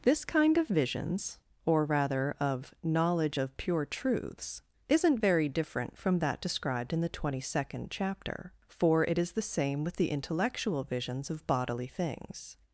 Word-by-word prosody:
This 275 +5 +4
kind 315 0 +5
of 330 -1 +4
visions, 165 +3 -1 0.3
or 160 -2 +4
rather 140 -2 +1
of 135 -1 -2
knowledge 160 -2 +2
of 135 -1 -2
pure 170 -5 0
truths, 255 - -3 0.3
isn't 305 -3 +5
very 175 -8 +4
different 140 -4 -3
from 185 -2 +2
that 150 -3 0
described 130 -6 -2
in 165 - +1
the 170 - 0
twenty 140 -5 -3
second 140 +1 -4
chapter, 195 -2 -5
for 160 -2 +4
it 170 +1 0
is 175 +1 +1
the 220 - -1
same 150 -9 -1
with 175 +2 -5
the 180 -4 +2
intellectual 160 - -1
visions 125 +3 -4
of 155 -1 -6
bodily 125 -1 0
things. 160 -1 -7
160 Hz, 160 wpm, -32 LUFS, 140-185 Hz, 0.3 s, kind